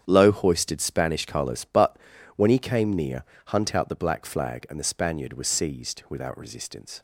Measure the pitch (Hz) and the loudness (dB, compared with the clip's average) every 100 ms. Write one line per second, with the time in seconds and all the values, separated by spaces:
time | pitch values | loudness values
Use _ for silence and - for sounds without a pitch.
0 | - 95 101 101 95 85 - 78 - - | 6 8 8 6 0 2 -2 -4 -2 0
1 | 80 78 - 76 67 60 - 101 101 _ | 0 -2 -4 -4 -4 -6 0 4 4 _
2 | - - - - 104 127 - 120 107 95 | -20 -20 -16 0 4 4 2 -2 0 0
3 | 71 64 - - - 101 104 95 - - | -2 -6 -12 -20 -4 -2 0 -2 -2 -4
4 | 85 71 - - 64 60 - 73 69 - | -4 -4 -6 -6 -6 -8 -12 -8 -6 -2
5 | 87 78 64 64 64 - 82 65 60 - | -4 -4 -8 -8 -4 -2 -4 -6 -12 -12
6 | _ 71 64 - - 58 - 55 52 - | _ -10 -10 -12 -16 -14 -14 -16 -18 -20